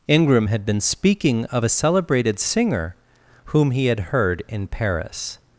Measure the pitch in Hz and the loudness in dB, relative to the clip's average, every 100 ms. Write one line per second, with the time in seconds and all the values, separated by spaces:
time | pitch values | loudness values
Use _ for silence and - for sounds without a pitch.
0 | - 151 156 123 107 110 101 104 - - | 2 2 6 4 2 -2 -2 -2 -2 0
1 | 190 202 160 113 113 123 113 - 151 185 | 0 2 0 0 -2 -2 -2 0 0 0
2 | 170 131 113 101 - 226 240 110 82 - | 2 0 0 -2 -4 0 0 -2 -4 -10
3 | _ _ _ - - 151 143 127 131 110 | _ _ _ -20 -2 2 2 2 0 0
4 | 92 135 95 90 - 107 98 - 107 85 | -2 0 0 -2 -6 -8 -6 -4 -2 -2
5 | - - - - _ | -6 -12 -14 -16 _